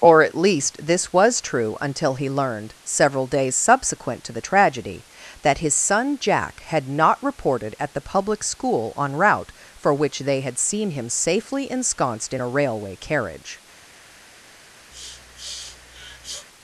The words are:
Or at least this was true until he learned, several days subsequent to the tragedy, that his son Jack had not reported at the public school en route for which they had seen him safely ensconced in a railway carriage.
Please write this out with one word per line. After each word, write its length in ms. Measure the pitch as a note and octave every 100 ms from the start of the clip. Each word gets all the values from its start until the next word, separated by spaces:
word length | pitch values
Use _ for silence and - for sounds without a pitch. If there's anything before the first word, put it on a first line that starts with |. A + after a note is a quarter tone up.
Or 220 | E3+ D#3+
at 100 | C3+
least 440 | C#3+ F#3+ D#3+ - -
this 300 | D3 F3+ -
was 280 | F3+ A3 A#3+
true 360 | - C3+ A2 G2
until 360 | C#3+ C3+ D3+
he 120 | C3 C#3
learned, 460 | C#3 C3+ G#2+ G#2+ -
several 440 | - - D3+ C#3 C3
days 280 | C#3+ C3
subsequent 680 | - - C4 - - - A#2
to 100 | -
the 80 | A#2
tragedy, 680 | - G3 F#3 B2+ G#2 E2+ - - - -
that 160 | D3+ C#3
his 160 | D#3
son 440 | - - G3+ C4+ C#4+
Jack 440 | - D#3 - -
had 260 | - D#3+ C3
not 340 | C#3+ D#3+ -
reported 540 | C#4 - D#3+ B2 G#2+ -
at 160 | D3
the 60 | C3+
public 420 | - G3 G3 G#3+
school 520 | - - B3+ E3 A2+ -
en 160 | C#3
route 380 | C#3+ G3+ A#2+ - - - -
for 180 | E3+
which 260 | C#3+ C#3+ -
they 200 | C3+ C3+
had 180 | C3+ B2+
seen 340 | - G#3 G#3
him 180 | C#3+ A#2
safely 600 | - - G3+ - C#4 C4+
ensconced 640 | B3+ B3 - C#3 G#2+ -
in 100 | C3
a 80 | B2
railway 460 | C3+ C#3+ A2 G2+
carriage. 680 | F2+ - D3+ G2 C#2+ - - - - - - - - - - - - - - - - - - - - - - - - - - - - - D5 - -